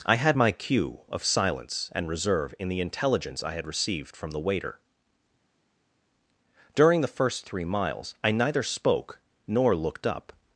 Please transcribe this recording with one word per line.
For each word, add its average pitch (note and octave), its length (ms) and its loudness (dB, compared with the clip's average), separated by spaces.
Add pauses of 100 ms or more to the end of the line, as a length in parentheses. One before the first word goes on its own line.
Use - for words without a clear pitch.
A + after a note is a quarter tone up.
I A2 100 6
had C#3+ 200 2
my A#2+ 200 4
cue E2 560 -2
of - 160 -8
silence D#2 680 -2
and F2 140 -2
reserve E2 520 -2
in F#2 80 -4
the F#2 120 -2
intelligence G#2 600 -2
I D#2+ 120 -6
had E2 120 -8
received - 500 -6
from D#2 140 -10
the D2+ 100 -6
waiter. E2 380 -4 (2000)
During E3 280 6
the B2+ 60 0
first - 360 -2
three F2+ 220 -6
miles, F2 480 -2 (100)
I A2 80 4
neither C3 300 0
spoke - 580 -2 (260)
nor A2+ 300 4
looked D#2+ 300 -4
up. - 260 -6 (240)